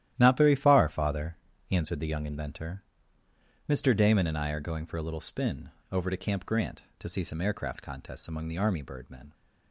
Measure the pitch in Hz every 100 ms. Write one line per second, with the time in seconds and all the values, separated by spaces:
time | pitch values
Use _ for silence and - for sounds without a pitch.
0 | _ - 123 127 151 139 143 139 78 -
1 | 76 73 73 - _ _ _ 92 80 78
2 | 78 76 76 73 76 - 82 95 _ _
3 | _ _ _ _ _ _ - 147 135 104
4 | 104 107 82 78 76 76 73 80 78 85
5 | 80 80 - - 113 69 71 _ _ 95
6 | 87 90 - 98 - 113 76 - _ _
7 | - - 87 80 95 101 65 - - 67
8 | - 69 - 78 80 82 107 85 69 67
9 | - 65 73 _ _ _ _